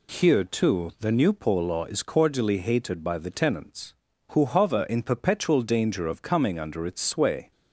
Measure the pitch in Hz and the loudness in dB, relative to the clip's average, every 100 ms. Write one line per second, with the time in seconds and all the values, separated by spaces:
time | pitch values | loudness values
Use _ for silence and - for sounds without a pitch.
0 | - - 180 117 90 - 175 92 85 - | -14 2 4 4 0 0 2 2 -4 -4
1 | 107 117 165 208 120 92 87 82 80 104 | 0 2 2 2 0 0 0 -2 -4 -8
2 | - 160 160 135 107 98 92 120 117 85 | -2 2 2 2 0 0 0 -2 -2 -6
3 | 82 85 85 - 156 85 - - - _ | -4 -4 -6 -2 -2 -2 -8 -18 -18 _
4 | _ _ _ 156 135 160 202 113 - 117 | _ _ _ 0 2 2 2 0 0 -4
5 | - 120 - 208 - 143 113 117 110 98 | -2 -2 0 -2 0 0 2 0 0 -2
6 | 82 82 - 175 117 85 78 82 85 - | -4 -6 -2 0 0 -2 -6 -6 -6 -6
7 | - - 131 69 - _ _ | -6 0 0 -2 -10 _ _